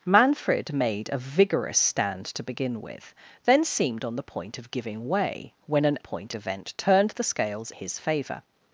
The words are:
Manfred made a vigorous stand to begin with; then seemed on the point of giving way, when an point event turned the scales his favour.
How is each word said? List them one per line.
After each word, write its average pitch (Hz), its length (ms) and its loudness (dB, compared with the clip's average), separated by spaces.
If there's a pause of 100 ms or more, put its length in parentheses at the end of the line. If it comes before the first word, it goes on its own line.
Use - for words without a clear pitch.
Manfred 196 680 4
made 113 380 0
a 139 80 -2
vigorous 135 580 2
stand 98 480 0
to - 160 -8
begin 123 400 -4
with; - 320 -14 (320)
then 285 180 6
seemed 127 400 0
on 117 120 -4
the 135 80 -4
point 98 340 -8
of 117 140 -14
giving 113 360 -6
way, 185 460 -2 (140)
when 147 180 4
an 147 140 4
point - 340 -8
event 98 440 -6
turned 202 320 4
the - 180 -4
scales 107 420 -2
his - 300 -10
favour. 139 420 -2 (320)